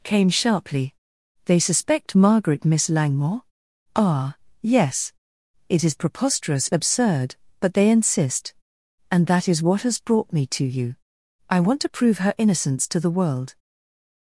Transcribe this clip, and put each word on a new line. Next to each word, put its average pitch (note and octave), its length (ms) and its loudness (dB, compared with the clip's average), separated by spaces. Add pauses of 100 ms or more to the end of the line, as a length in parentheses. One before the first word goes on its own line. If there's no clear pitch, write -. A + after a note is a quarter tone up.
came G3+ 260 2
sharply. D#3+ 640 -2 (520)
"They F3 140 4
suspect - 560 -2
Margaret G3 500 4
Miss D#3 240 2
Langmore." D3+ 540 -2 (520)
"Ah!" C#3+ 400 0 (260)
"Yes. A3 520 0 (560)
It D#3+ 140 2
is D#3+ 120 0
preposterous - 760 -4
absurd, D#3+ 640 -2 (240)
but F#3 140 -2
they G3+ 160 4
insist. G#3+ 640 0 (560)
And F3 180 2
that F3+ 200 0
is E3 160 0
what F#3 180 2
has A#3+ 180 -2
brought - 320 -2
me D3 160 0
to - 180 -4
you. B2+ 300 -4 (540)
I F3+ 100 2
want G#3+ 220 0
to E4 80 -4
prove A#3 300 0
her G3 180 0
innocence D#3+ 500 0
to - 120 -4
the F3 100 0
world. D3+ 460 -4 (640)